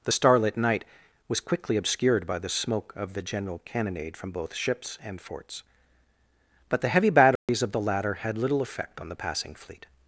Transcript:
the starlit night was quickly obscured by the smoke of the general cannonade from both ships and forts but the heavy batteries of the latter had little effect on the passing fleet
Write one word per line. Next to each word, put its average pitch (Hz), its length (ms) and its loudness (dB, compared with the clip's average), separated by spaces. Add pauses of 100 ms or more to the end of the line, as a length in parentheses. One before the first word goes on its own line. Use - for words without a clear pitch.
the - 80 0
starlit 117 480 4
night 113 280 0 (420)
was 120 140 -2
quickly - 340 -2
obscured 107 500 2
by 90 140 -4
the 90 100 -6
smoke - 460 -2
of 95 200 -8
the 98 80 -4
general 98 420 -6
cannonade 87 520 -4
from 98 140 -8
both 87 240 -6
ships - 480 -4
and 95 180 -10
forts - 440 -14 (1040)
but - 140 0
the 123 120 0
heavy 196 160 6
batteries 131 520 6
of 107 100 -2
the 113 80 0
latter 101 340 0
had 110 240 -4
little 135 220 0
effect - 400 -8
on 82 80 -12
the 87 100 -10
passing - 380 -6
fleet - 300 -18 (200)